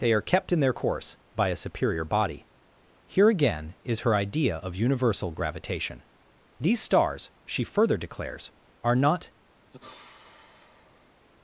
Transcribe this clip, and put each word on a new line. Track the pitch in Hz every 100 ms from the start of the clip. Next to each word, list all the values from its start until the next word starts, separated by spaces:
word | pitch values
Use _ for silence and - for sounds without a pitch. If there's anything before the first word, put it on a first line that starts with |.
They | 120
are | 110 -
kept | 185 -
in | 170
their | 135
course | - 120 80 - - _
by | - 98
a | 87
superior | - - 120 82
body." | 80 107 95 73 - _ _ _ _ _
Here | _ - 208
again | 196 131 78 80 -
is | - 113
her | 120
idea | 104 101 139 131 80
of | 92 90
universal | 120 131 123 101 90
gravitation. | 80 80 82 - 87 - - - _ _ _ _ _
These | 147 233
stars, | - 180 87 71 - _ -
she | -
further | 117 - 214 101
declares, | 85 - 69 60 - _ _ _
are | 120
not | 123 139 175 - _ _ _ _ - - - - - - - - - - - - - _ _ _ _